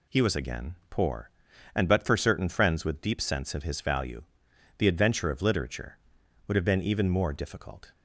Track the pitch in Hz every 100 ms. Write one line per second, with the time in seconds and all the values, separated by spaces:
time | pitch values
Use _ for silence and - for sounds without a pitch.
0 | _ 135 113 78 64 58 65 - _ -
1 | 82 57 - _ _ - - - 175 104
2 | - 113 117 101 90 - 101 82 80 73
3 | 104 113 - 67 69 78 82 71 - 67
4 | 65 58 - _ _ _ _ - 104 87
5 | 107 113 82 67 101 92 62 - - -
6 | _ _ _ _ - 101 87 95 92 104
7 | 95 90 87 71 - - - - - _